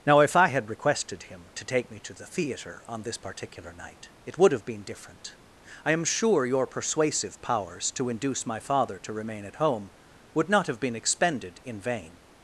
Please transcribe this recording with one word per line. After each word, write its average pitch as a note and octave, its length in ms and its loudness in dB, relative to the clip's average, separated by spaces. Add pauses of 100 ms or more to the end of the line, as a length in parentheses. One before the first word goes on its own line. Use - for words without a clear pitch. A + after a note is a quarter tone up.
Now D3 140 10
if D3 160 6
I F3+ 120 8
had B2 220 -2
requested A2 540 -2
him F2 300 -18
to - 100 -12
take B2 280 -2
me G#2 80 -14
to - 140 -14
the G2+ 120 -16
theatre A2 640 -6
on A2+ 160 -8
this A2+ 140 -6
particular - 540 -12
night - 380 -18 (160)
it - 120 -10
would F3+ 140 8
have B2 140 -2
been G#2+ 180 -8
different. - 520 -14 (500)
I D3+ 60 2
am E3 120 0
sure E3+ 420 2
your B2+ 200 2
persuasive C#3 760 -2
powers G2 500 -2
to B2 180 -2
induce B2 380 -4
my A2 140 -4
father A#2+ 400 0
to - 120 -12
remain G#2+ 320 -8
at G2 120 -12
home A#2 360 0 (420)
would D#3 140 2
not G3 200 4
have B2+ 120 -4
been B2 160 -2
expended A2 680 0
in A2 180 -10
vain." A#2 400 -6 (220)